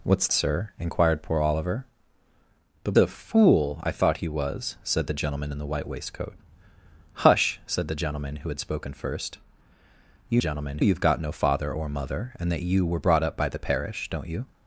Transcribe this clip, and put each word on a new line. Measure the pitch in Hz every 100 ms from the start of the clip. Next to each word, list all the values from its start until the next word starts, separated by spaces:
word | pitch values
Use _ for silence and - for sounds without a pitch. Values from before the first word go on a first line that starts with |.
"What's | - 95 -
sir?" | - 73 76 107 -
inquired | 87 - 82 78
poor | - 80
Oliver. | 76 78 87 113 - _ _ _ _ _ _ _ _ _
"The | - 98
a |
fool, | 90 - - 220 208 92 73 76
I | 82
thought | - 87 78
he | 82
was," | 76 71 - - -
said | - 80 73
the |
gentleman | 73 73 71 73
in | 71
the | 73
white | 73 71
waistcoat. | 67 - - - - - - - - - - - -
"Hush!" | 156 104 - - -
said | - 80
the |
gentleman | 76 78 73 71 71
who | 78
had | 71
spoken | - 76 -
first. | 69 67 76 - - - _ _ _ _ _ _ _ _
"You | 120
gentleman | 85 73 71 73
you've | 104 85
got | 82 67
no | 78
father | - 71 71 73
or | 73 76
mother, | 71 69 73 123 -
and | 87
that | 80
you | 90 95 87
were | 85
brought | 90 80
up | 80 -
by | 76
the | -
parish, | - 65 80 - -
don't | 80 85
you?" | 85 131 _